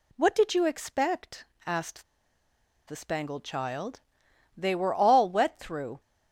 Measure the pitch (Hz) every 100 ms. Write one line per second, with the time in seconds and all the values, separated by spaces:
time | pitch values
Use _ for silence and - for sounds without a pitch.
0 | _ - 339 - 415 349 330 - - -
1 | 294 370 - - - _ - 170 156 -
2 | _ _ _ _ _ _ _ _ _ 151
3 | - 160 147 143 - 143 131 131 208 262
4 | _ _ _ _ _ - 190 180 185 -
5 | 208 262 196 190 302 - - 156 131 139
6 | _ _ _